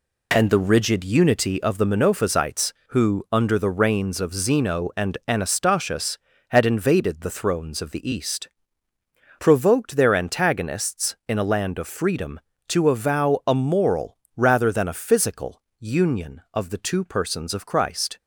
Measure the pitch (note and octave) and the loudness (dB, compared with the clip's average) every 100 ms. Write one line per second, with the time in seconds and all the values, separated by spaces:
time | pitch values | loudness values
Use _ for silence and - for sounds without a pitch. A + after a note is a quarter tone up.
0 | _ _ _ A2+ A2 G#2 F#2 A2+ G#2+ G#2 | _ _ _ 2 4 4 4 2 4 -2
1 | F#2 B2+ F3 G#2+ G2+ F#2+ G#2+ G2+ G2+ G2+ | 0 2 4 2 -2 -2 -2 0 0 2
2 | E3 G3+ G2+ E2+ D2+ - - _ _ B2+ | 2 2 0 0 -2 -4 -6 _ _ 0
3 | A2 G2+ - A2+ A2+ G#2+ G2+ F#2 G#2+ G#2 | 2 0 0 0 2 0 0 2 2 2
4 | G2 F2+ F2+ G2 F#2+ D3 A2+ E2+ F2 - | -2 -4 -6 -4 0 0 0 -2 -4 -4
5 | G2+ F2+ - A2+ F#2+ - F3+ G3 - D2+ | -4 -4 -4 -4 -2 -2 0 -2 -4 -6
6 | - - _ _ _ B2 A#2 A2+ B2 F3 | -6 -10 _ _ _ 2 4 0 2 2
7 | G2 D#2+ F2+ - G#2 F2 D#2+ D#2 D2+ E2+ | 0 -4 -10 -4 -2 -2 -6 -10 -8 -8
8 | B2+ G#2+ - - - _ _ _ _ _ | -6 -6 -6 -10 -12 _ _ _ _ _
9 | _ _ _ _ - C#3 D#3+ B3 - C#3 | _ _ _ _ 4 4 6 2 2 4
10 | B2+ G2 F2 - F3 A2 E2 C#2+ - - | 4 4 0 -2 -2 0 -4 -6 -6 -6
11 | - - - G#2+ G2+ G#2 G2 E2+ E2 - | -8 -8 -6 -2 0 0 -2 -6 -10 -4
12 | F3+ F3 D2+ D#2 _ _ - F3 D#3 A#2+ | -4 -2 -8 -10 _ _ -4 2 2 2
13 | C3 D3 C#3+ C#3+ - C3 C3 F#3 E3+ E2+ | 0 0 0 0 2 0 0 0 2 0
14 | A#1 _ _ - B2 B2+ A#2 G#2+ F2+ E2 | -4 _ _ 2 4 4 2 0 -2 -6
15 | - A3+ - - B1 - _ _ A2 C#3+ | 0 2 2 -6 -12 -12 _ _ -4 0
16 | F3+ A2 D2+ C#2 _ A2 F2+ G2 - F#2 | 0 0 -6 -14 _ -6 -4 -8 -4 -4
17 | F#3+ - E2+ - E2 G2+ - D#3+ F2 - | -2 -4 -4 -6 -6 -8 -2 -2 -2 -4
18 | - - | -8 -8